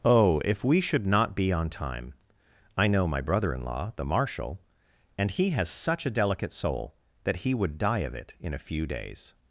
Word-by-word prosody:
Oh, 105 -10 +6
if 105 0 -1
we 150 +9 +5
should 110 - +1
not 100 +1 +3
be 95 -1 +1
on 80 -2 -1
time, 65 -6 -7 0.6
I 105 +2 +5
know 100 -3 +3
my 70 -4 -1
brother - - +1
in 65 -1 -7
law, 60 - -5
the 70 - -5
Marshal, 85 +5 -1 0.6
and 100 +1 0
he 185 - +1
has 145 - +1
such 165 -2 +4
a - - -1
delicate 100 -5 0
soul, - - -3 0.3
that 100 -2 0
he 130 +9 -1
would 95 -11 -1
die 105 +6 +1
of 70 -8 -4
it - - -12
in - - -6
a - - -13
few 80 0 -3
days." - - -8
100 Hz, 210 wpm, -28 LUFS, 80-110 Hz, 0.6 s, Oh